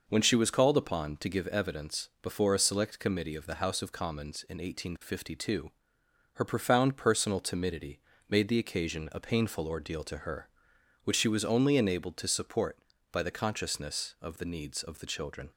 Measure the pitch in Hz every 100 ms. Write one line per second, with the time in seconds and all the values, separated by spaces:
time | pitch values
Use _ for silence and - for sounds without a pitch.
0 | _ 107 - 120 110 - 131 143 - 85
1 | 76 76 98 95 87 104 92 76 76 -
2 | - _ - - 101 98 - 98 104 -
3 | 104 92 80 76 76 78 92 - 95 -
4 | 87 73 73 - - 85 90 - 92 85
5 | - 92 - 80 - 98 - _ _ _
6 | _ _ _ - 117 120 - 123 135 139
7 | 117 110 - 95 - 90 90 80 73 -
8 | _ _ _ 104 101 117 - 95 82 80
9 | 78 85 - 117 110 - 80 82 78 80
10 | - 76 - 69 - _ _ _ _ _
11 | - - 113 107 98 117 139 143 101 90
12 | 87 - 92 - - - 92 - _ _
13 | _ 90 85 - 110 107 82 - 73 -
14 | - - 82 78 85 85 73 - - 82
15 | - - 73 - 71